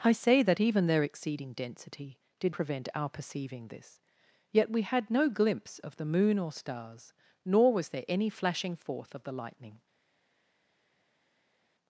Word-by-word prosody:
I 230 0 +7
say 245 +4 +6
that 185 -8 +3
even 210 -4 +3
their 160 -2 +4
exceeding 145 -2 -6
density 130 +2 -11 0.2
did 185 -4 -1
prevent 150 -6 -5
our 150 -1 -2
perceiving 135 -4 -10
this, - - -18 0.5
yet 220 0 +4
we 230 0 +1
had 235 +1 -1
no 290 +6 +4
glimpse 210 -1 0
of 150 - -13
the 160 - -7
moon 195 +7 +3
or 170 -5 -4
stars, 115 -5 -11 0.3
nor 215 +7 +6
was 180 -9 -2
there 130 -3 -7
any 195 +5 0
flashing 180 -3 -2
forth 140 -4 -10
of 140 - -13
the 140 - -8
lightning. 115 -3 -12
160 Hz, 155 wpm, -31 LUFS, 135-210 Hz, 0.5 s, I